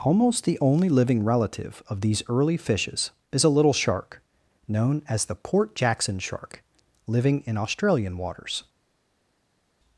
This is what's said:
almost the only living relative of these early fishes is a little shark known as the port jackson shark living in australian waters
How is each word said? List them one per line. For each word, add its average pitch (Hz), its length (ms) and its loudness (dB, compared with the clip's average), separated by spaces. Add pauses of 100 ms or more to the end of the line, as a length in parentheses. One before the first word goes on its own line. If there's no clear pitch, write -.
almost 226 420 2
the 170 160 0
only 147 260 4
living 123 380 4
relative - 640 -2
of 101 100 -6
these 107 300 0
early 143 260 0
fishes - 560 -4 (220)
is 135 100 0
a 165 60 6
little 147 240 4
shark - 480 -4 (440)
known 120 440 0
as 110 160 -2
the 87 100 -8
port 208 400 -2
jackson 110 440 -2
shark - 440 -12 (420)
living 131 400 0
in 110 120 -2
australian 110 600 -2
waters - 460 -10 (1300)